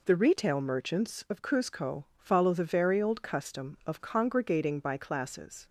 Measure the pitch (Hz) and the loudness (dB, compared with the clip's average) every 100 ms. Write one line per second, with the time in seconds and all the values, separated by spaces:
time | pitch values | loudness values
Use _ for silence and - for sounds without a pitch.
0 | - 175 247 381 185 139 135 131 - 170 | 2 4 6 4 2 0 0 -2 0 -2
1 | 220 - - 202 - 262 247 - 135 147 | -2 -6 -8 -8 0 0 0 -6 -6 -6
2 | - _ - 185 180 175 165 180 180 196 | -12 _ 2 4 4 2 0 2 4 2
3 | 208 226 - 143 - - 135 143 - 160 | 0 -2 -4 -6 -6 -10 -10 -8 -8 -8
4 | - 220 240 254 233 160 156 147 139 139 | -4 0 2 0 0 0 0 -2 -4 -6
5 | - 143 127 - 76 - - | -4 -4 -4 -10 -16 -18 -20